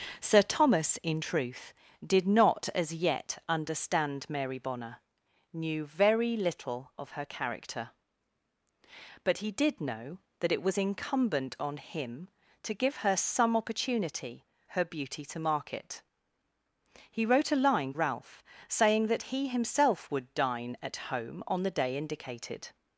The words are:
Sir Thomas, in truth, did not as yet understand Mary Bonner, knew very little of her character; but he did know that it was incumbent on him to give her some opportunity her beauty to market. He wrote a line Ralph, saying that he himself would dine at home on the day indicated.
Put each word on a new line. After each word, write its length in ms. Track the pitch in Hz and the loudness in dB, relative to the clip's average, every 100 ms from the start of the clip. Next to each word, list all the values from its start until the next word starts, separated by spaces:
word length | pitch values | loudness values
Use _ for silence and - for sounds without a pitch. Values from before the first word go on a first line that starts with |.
| - - | -14 -10
Sir 220 | - 214 | 6 6
Thomas, 560 | 196 - 302 175 156 - | 6 4 6 6 2 -2
in 180 | 165 156 | -2 -2
truth, 540 | - 160 123 127 - - - _ | 0 -2 -2 -8 -18 -20 -20 _
did 240 | 156 190 180 | 2 2 6
not 440 | 214 202 - - | 8 8 6 -4
as 240 | - 156 | -2 -4
yet 500 | 165 165 135 - - - | 0 0 0 -6 -10 -2
understand 760 | 160 156 156 - 170 147 139 - | -2 -2 -6 0 0 0 -4 -6
Mary 280 | 151 131 131 | -4 -4 -4
Bonner, 440 | 135 123 117 120 _ _ _ _ _ | -6 -6 -8 -14 _ _ _ _ _
knew 340 | 165 160 156 147 | -6 -4 -4 -6
very 520 | 156 202 226 233 226 | 4 6 6 2 0
little 560 | 180 - - 120 135 - | 0 -2 -6 -6 -8 -14
of 140 | 139 | -10
her 140 | - 143 | -8 -10
character; 640 | - 127 113 - 123 117 _ _ _ _ _ _ _ _ _ _ - - - - | -4 -4 -4 -8 -8 -10 _ _ _ _ _ _ _ _ _ _ -20 -20 -4 -2
but 120 | 170 | 0
he 140 | 214 | -4
did 300 | 202 294 - | 0 0 0
know 380 | 143 110 123 185 _ _ | -6 -6 -10 -14 _ _
that 140 | 170 | 0
it 80 | 165 | 2
was 160 | 180 190 | 0 0
incumbent 760 | 196 196 - 262 240 151 131 - | -2 -2 -2 0 2 0 -2 -6
on 160 | 143 147 | -6 -6
him 540 | - 165 120 123 180 _ _ _ | -8 -8 -6 -8 -14 _ _ _
to 120 | - | -10
give 240 | 208 262 - | -2 -2 2
her 200 | 208 190 | 0 2
some 400 | - - 233 226 | 0 2 4 2
opportunity 880 | 220 220 - 240 170 - 127 131 _ _ _ | -2 -4 -2 0 -2 -4 -10 -12 _ _ _
her 180 | 190 170 | -2 -2
beauty 400 | 160 135 - 143 | -4 -6 -8 -8
to 120 | 160 | -4
market. 640 | 160 151 - - - - _ _ _ _ _ _ _ _ _ - - | -2 -2 -4 -10 -10 -18 _ _ _ _ _ _ _ _ _ -20 -12
He 160 | - 220 | -4 4
wrote 260 | 254 302 | 4 4
a 80 | 285 | 2
line 320 | 277 202 135 | 4 2 0
Ralph, 500 | 139 156 123 - - _ - - | -2 -2 -2 -8 -20 _ -20 -10
saying 380 | - 214 220 220 | 2 4 4 2
that 220 | 226 - | 0 -2
he 200 | 269 277 | -4 -2
himself 640 | 247 233 - 285 185 - | -2 0 4 4 4 -2
would 220 | 139 123 | -4 -2
dine 440 | - 135 120 120 120 | 0 0 0 -6 -6
at 280 | 139 - - | -8 -8 -4
home 340 | 127 117 156 - | -4 -4 -10 -4
on 140 | 185 | -2
the 160 | 190 170 | 0 0
day 180 | 127 | 0
indicated. 760 | 135 156 156 - 120 - 113 - _ _ | -2 -6 -8 -10 -12 -10 -10 -10 _ _